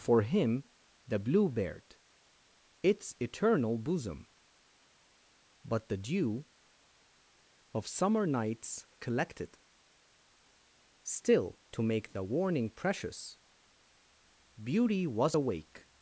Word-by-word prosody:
For 115 -2 +6
him 120 - +2 0.4
"The 105 - 0
blue 190 - +4
Bared 120 -9 -5 0.8
its 200 +4 +2
eternal 120 - +2
bosom, 160 +9 -4 1.3
but 110 -1 -3
the 100 - -1
dew 120 - -1 1.3
Of 110 -2 -4
summer 210 +3 +2
nights 115 - -2
collected - - -3 1.4
still - - +3
to 115 - -2
make 110 0 0
The 95 - -4
warning 145 - 0
precious: - - -4 1.2
beauty 195 - +2
was 155 +3 +2
awake!" 130 - -1
120 Hz, 90 wpm, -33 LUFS, 110-180 Hz, 1.4 s, For